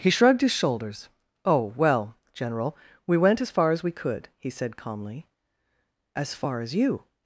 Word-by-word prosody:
He 185 - +5
shrugged 245 +7 +6
his 265 -3 +4
shoulders. 110 - -2 0.4
"Oh, 105 -2 +2
well, 125 -9 +2 0.2
general, 120 +3 -5 0.3
we 175 -1 +3
went 195 +6 +5
as 255 -3 -3
far 165 -3 +3
as 165 +1 0
we 175 - -1
could," 165 - -6
he 135 - -8
said 125 -2 -6
calmly. 110 +7 -11 0.9
"As 145 -1 -4
far 125 -4 -4
as 115 +4 -7
you 245 +8 +1
145 Hz, 175 wpm, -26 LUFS, 115-180 Hz, 0.9 s, shrugged